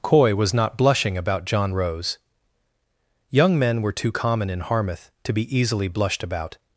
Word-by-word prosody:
Coy 145 -9 +5
was 105 -1 +1
not 115 -1 0
blushing 130 -7 +3
about 95 0 -3
John 100 -1 0
Rose: 90 -2 -3 1.1
young 160 +5 +5
men 120 -4 +1
were 105 -1 -1
too 115 +2 -3
common 115 -3 -1
in 90 -1 -5
Harmouth 90 -5 -3
to 130 - -2
be 115 +4 -3
easily 110 -6 +1
blushed 100 +1 -2
about. 85 -3 -7
105 Hz, 170 wpm, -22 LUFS, 95-115 Hz, 1.1 s, Coy